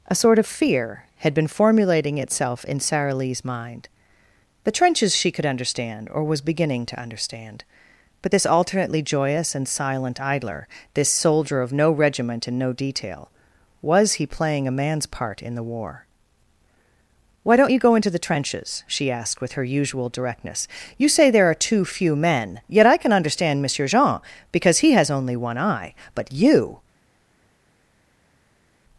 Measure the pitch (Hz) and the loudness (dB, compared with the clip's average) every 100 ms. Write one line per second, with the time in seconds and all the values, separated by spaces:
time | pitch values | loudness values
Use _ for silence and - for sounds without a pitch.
0 | - 180 233 226 208 - 302 139 113 107 | -4 2 4 4 2 -2 0 0 -2 -10
1 | _ _ 160 147 156 - 214 220 190 160 | _ _ -2 0 -2 2 4 4 4 2
2 | 147 147 131 - 127 123 - 143 - 156 | 0 -4 -4 -4 -4 -4 -6 -6 -2 -2
3 | 143 131 131 123 127 123 117 120 - _ | -2 -2 -4 -6 -8 -8 -10 -16 -20 _
4 | _ _ _ _ _ _ - - 359 320 | _ _ _ _ _ _ -4 2 2 2
5 | 202 - 180 - 151 127 123 - 117 107 | 0 0 -2 -2 -4 -4 -6 -6 -8 -10
6 | 107 - 156 151 143 160 156 123 117 123 | -8 -4 -2 -2 -2 -2 -2 -2 -6 -10
7 | 120 107 - 117 110 107 - _ _ _ | -12 -10 -10 -10 -16 -18 -20 _ _ _
8 | _ _ 185 196 - 165 180 190 170 156 | _ _ 0 0 4 2 2 -2 -2 -2
9 | 143 143 139 151 165 139 135 - 139 135 | -2 -2 0 -2 -4 -6 -6 -4 -4 -4
10 | 127 123 135 139 120 78 - - - - | -6 -6 -4 -4 -4 -10 -14 -20 -6 -2
11 | 143 - 170 156 143 139 123 139 156 151 | 0 2 2 2 0 -2 -2 2 2 4
12 | 147 135 120 117 123 123 131 123 135 135 | 2 0 -4 -6 -6 -4 -4 -4 -6 -6
13 | 101 76 - _ _ _ _ _ 151 180 | -10 -12 -18 _ _ _ _ _ 2 4
14 | 214 - 147 - 160 147 135 131 147 156 | 4 0 -6 -2 -2 0 -2 -2 -2 -4
15 | - - 117 98 120 120 117 117 98 135 | -6 -8 -8 -8 -10 -10 -8 -8 -10 -12
16 | _ _ _ _ _ _ _ _ _ _ | _ _ _ _ _ _ _ _ _ _
17 | _ _ _ _ 214 233 277 254 240 226 | _ _ _ _ 4 4 6 4 4 4
18 | 208 165 - 151 139 90 - - - - | 2 -4 -2 -2 -2 -8 -10 -12 -8 -4
19 | 139 120 110 - 127 - 127 143 139 135 | -4 -4 -6 -8 -8 -6 -4 -2 -2 -4
20 | 123 127 127 117 - - - - - - | -6 -4 -6 -8 -10 -10 -10 -14 -20 0
21 | 285 311 285 220 180 156 - 220 180 - | 2 6 6 6 4 2 0 0 0 -2
22 | 175 147 170 139 104 90 - 196 220 320 | 0 2 2 0 -4 -12 0 6 6 6
23 | 277 202 151 - 165 139 139 - 135 220 | 4 2 0 -2 0 0 -2 -2 0 2
24 | 254 107 - - _ 175 185 160 320 240 | 2 -2 -10 -20 _ 2 2 4 6 6
25 | 147 139 127 123 120 117 196 123 85 - | 4 0 -2 -4 -6 -4 -2 -4 -8 -18
26 | - - 113 131 247 226 107 - _ _ | -12 -10 -8 2 6 6 2 -10 _ _
27 | _ _ _ _ _ _ _ _ _ _ | _ _ _ _ _ _ _ _ _ _
28 | _ _ _ _ _ _ _ _ _ | _ _ _ _ _ _ _ _ _